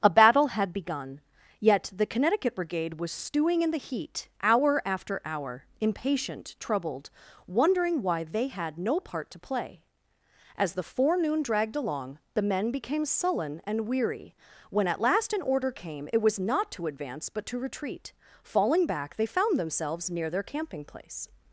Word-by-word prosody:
A 205 - +10
battle 225 +8 +9
had 200 -8 -1
begun, 150 -7 -6 0.4
yet 210 -2 +5
the 210 +3 +2
Connecticut 270 - +1
Brigade 165 -2 -4
was 170 -1 -3
stewing 330 - +1
in 330 -1 +2
the 315 -4 -4
heat 250 -5 -6
hour 250 +8 +5
after 195 +1 -2
hour, 140 -4 -6 0.2
impatient, 260 +6 -1
troubled, 165 - -3 0.4
wondering 340 - +3
why 170 -4 0
they 215 +11 -2
had 170 - -6
no 240 - 0
part - - -7
to - - -14
play. - - -5 0.8
As 195 -4 +1
the 185 - -3
forenoon 310 - +2
dragged 220 -2 0
along 145 - -4
the 215 - +2
men 205 +2 +1
became 280 +4 -2
sullen 280 - 0
and 215 +2 -2
weary. 255 -2 -2 0.4
When 205 -2 +2
at 175 +3 -1
last 430 - +3
an 410 - +1
order 265 -3 +1
came 155 - -9
it 225 - +4
was 215 -1 +3
not 270 - 0
to 170 -4 -5
advance, 145 0 -6
but 215 -1 -6
to 245 - -4
retreat. 265 +3 -7 0.3
Falling 350 0 +3
back, 145 - -4
they 220 - +2
found 370 - +2
themselves 160 +2 -2
near 170 -2 -3
their 190 +5 -2
camping 275 - -6
place. - - -10
215 Hz, 165 wpm, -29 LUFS, 170-280 Hz, 0.8 s, A